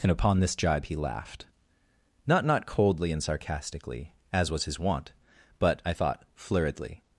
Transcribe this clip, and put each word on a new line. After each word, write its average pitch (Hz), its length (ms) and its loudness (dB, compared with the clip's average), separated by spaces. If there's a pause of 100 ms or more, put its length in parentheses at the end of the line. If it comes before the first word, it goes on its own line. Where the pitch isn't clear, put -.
And 95 80 6
upon 95 300 4
this 92 160 2
jibe 78 300 2
he 78 100 -6
laughed, 67 500 -6 (800)
not 160 200 2
not 151 200 2
coldly 87 460 2
and 78 100 -2
sarcastically, 73 920 -6 (160)
as 90 180 2
was 78 140 -2
his 73 160 -6
wont, 85 320 -2 (480)
but, 87 240 2
I 87 120 -2
thought, - 320 -2 (100)
flurriedly. 78 680 -2 (160)